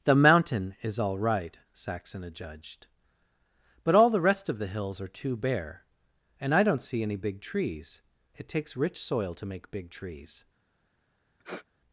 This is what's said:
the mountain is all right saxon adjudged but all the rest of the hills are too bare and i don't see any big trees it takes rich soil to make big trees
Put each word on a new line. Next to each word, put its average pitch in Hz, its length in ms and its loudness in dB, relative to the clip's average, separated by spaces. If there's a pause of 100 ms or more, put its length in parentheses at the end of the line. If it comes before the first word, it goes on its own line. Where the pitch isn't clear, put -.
the 139 120 6
mountain 143 640 6
is 107 160 -4
all 98 220 -2
right 104 400 -2 (140)
saxon 92 500 -10
adjudged 80 640 -14 (960)
but 165 100 2
all 220 160 8
the 214 120 2
rest 190 280 2
of 123 80 -4
the 104 80 -4
hills 98 340 -4
are 98 80 -8
too 127 300 -6
bare 104 480 -4 (540)
and 139 160 0
i 190 80 6
don't 175 180 2
see 113 220 -4
any 104 140 -2
big 98 220 -4
trees 92 640 -6 (340)
it - 120 -14
takes - 280 -6
rich 147 240 -2
soil 98 340 -2
to 101 120 -10
make 95 260 -10
big 90 180 -8
trees 80 540 -14 (1500)